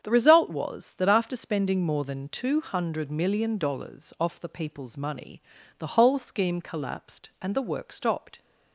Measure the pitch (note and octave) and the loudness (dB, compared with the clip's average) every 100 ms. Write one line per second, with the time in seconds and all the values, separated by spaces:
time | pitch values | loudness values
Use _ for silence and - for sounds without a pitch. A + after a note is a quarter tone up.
0 | - A#3 A#3+ E4 A3+ D3+ - F2 - - | 4 4 8 8 6 -4 -4 -6 -12 -2
1 | F#3 G#3+ - B3+ - G3+ G3 F#3+ E3+ D3+ | 4 4 2 -8 -2 0 2 2 2 0
2 | C#3 C3+ C#3 - B3+ D4+ - F#3 E3+ D#3+ | -2 -6 -8 -4 0 -2 0 -2 -2 -4
3 | C#3+ D3+ F3+ G#3 A3+ A3 D3 C3 - - | -4 -2 0 0 -2 0 -2 -2 -8 -12
4 | - - E3+ - E3 - D3+ - B2+ C#3 | -16 -2 -2 -2 -12 -6 -8 -6 -10 -6
5 | C#3+ C3+ - F3+ _ - - _ D#3+ - | -6 -6 -12 -18 _ -20 -20 _ -2 6
6 | B3 C#4 - - F3+ F3 - D#3 C3 C3 | 6 4 -4 -2 0 -2 -4 -6 -6 -8
7 | - - - _ F#3 G#3+ A3+ D3+ - - | -10 -16 -18 _ -4 -2 -2 -4 -6 -4
8 | A#3+ F3+ - - _ _ _ | -2 -2 -8 -20 _ _ _